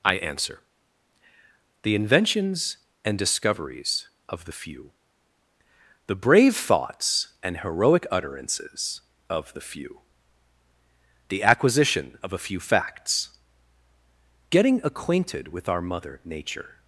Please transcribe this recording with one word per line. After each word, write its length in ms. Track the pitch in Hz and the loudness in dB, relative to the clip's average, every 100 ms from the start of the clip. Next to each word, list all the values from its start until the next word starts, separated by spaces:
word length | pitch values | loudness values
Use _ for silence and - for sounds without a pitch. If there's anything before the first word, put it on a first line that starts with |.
I 120 | 95 | 2
answer, 480 | 92 82 71 - - _ _ _ _ _ _ _ _ _ _ _ _ | 0 -2 -4 -8 -10 _ _ _ _ _ _ _ _ _ _ _ _
the 100 | 107 | 0
inventions 840 | 104 107 143 220 220 196 180 - - _ _ | 2 6 6 6 2 0 -2 -6 -8 _ _
and 140 | 107 104 | -2 0
discoveries 880 | 98 - 107 95 71 62 - - - _ - | 0 2 2 0 -6 -6 -4 -4 -8 _ -10
of 180 | - | -10
the 80 | - | -10
few; 420 | - 85 67 69 _ _ _ _ _ _ _ _ _ _ _ - | -14 -12 -14 -16 _ _ _ _ _ _ _ _ _ _ _ -8
the 80 | |
brave 400 | 95 110 180 269 | -2 6 8 8
thoughts 800 | 208 - 87 65 - - - - _ | 4 4 2 2 -6 -2 -2 -4 _
and 140 | 92 87 | -8 -6
heroic 500 | 95 82 117 170 - | -6 2 4 4 2
utterances 920 | 92 73 69 64 - - - - - _ _ _ | -4 -4 -10 -8 -8 -8 -10 -10 -10 _ _ _
of 240 | 82 76 | -6 -6
the 80 | 76 | -16
few; 420 | - 76 64 - _ _ _ _ _ _ _ _ _ _ _ _ _ | -14 -14 -14 -16 _ _ _ _ _ _ _ _ _ _ _ _ _
the 160 | 95 | -2
acquisition 760 | 104 117 135 123 143 - 65 - | 0 2 0 0 0 -2 -8 -12
of 80 | 95 | -10
a 60 | 92 | -10
few 240 | - 92 | -8 -10
facts; 760 | - 104 - - - - - _ _ _ _ _ _ _ _ _ _ _ _ | 0 -2 -2 -12 -6 -6 -6 _ _ _ _ _ _ _ _ _ _ _ _
getting 280 | 175 254 254 | 4 4 2
acquainted 640 | 147 - - 180 180 69 65 | 0 -4 0 0 0 -8 -8
with 180 | 87 92 | -6 -2
our 140 | 87 | -2
mother, 400 | 87 87 76 67 | -2 -6 -8 -14
Nature. 540 | 82 78 - - - - | -12 -10 -10 -12 -14 -20